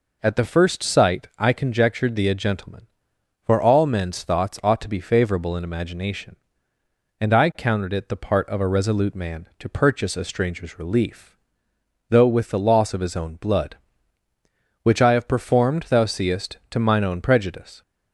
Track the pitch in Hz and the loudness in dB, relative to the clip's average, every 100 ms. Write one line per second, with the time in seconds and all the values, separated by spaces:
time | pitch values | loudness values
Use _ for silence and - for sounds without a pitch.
0 | _ _ 110 104 113 165 180 - - - | _ _ -2 0 0 2 2 0 -2 2
1 | 98 92 - _ 110 127 135 113 117 - | 2 2 -8 _ -2 0 -2 0 0 0
2 | 127 110 98 98 104 95 - - _ _ | -4 0 -2 0 -2 -4 -8 -20 _ _
3 | _ _ _ _ - 113 113 139 156 110 | _ _ _ _ 0 2 6 4 4 -2
4 | 92 - - 85 95 - 104 110 110 98 | -4 -8 -4 -2 -2 -2 -2 0 -4 -8
5 | - 117 117 95 85 87 87 85 87 87 | 0 2 2 -2 -2 -6 -6 -8 -8 -6
6 | 98 95 - - _ _ _ _ _ _ | -8 -8 -14 -20 _ _ _ _ _ _
7 | _ _ 107 110 160 - 120 110 92 98 | _ _ 2 4 2 0 -2 -2 -2 -6
8 | - 101 - 98 - 101 95 98 101 107 | -6 -10 0 0 0 -2 0 0 0 0
9 | 101 95 85 82 87 _ - - 143 135 | -2 -4 -10 -10 -14 _ -12 0 0 2
10 | 101 - 87 - 90 87 82 - 82 117 | -6 -6 -8 -4 -4 -4 -14 -10 -2 0
11 | 110 - _ _ _ _ _ _ _ _ | -2 -6 _ _ _ _ _ _ _ _
12 | _ 117 123 117 113 101 104 113 107 95 | _ 4 6 2 -2 -2 2 2 2 -4
13 | 90 90 80 80 107 98 73 - _ _ | -4 -6 -8 -8 -2 -2 -2 -12 _ _
14 | _ _ _ _ _ _ _ _ 117 110 | _ _ _ _ _ _ _ _ 0 4
15 | 123 120 - 127 - 123 123 160 - 120 | 4 2 0 -6 0 2 2 -2 0 0
16 | 113 - 92 90 - - _ 120 110 107 | 0 -2 -2 -2 -8 -16 _ -2 0 2
17 | 101 90 104 127 98 - - - _ _ | 0 -4 0 0 0 -10 -20 -20 _ _
18 | _ | _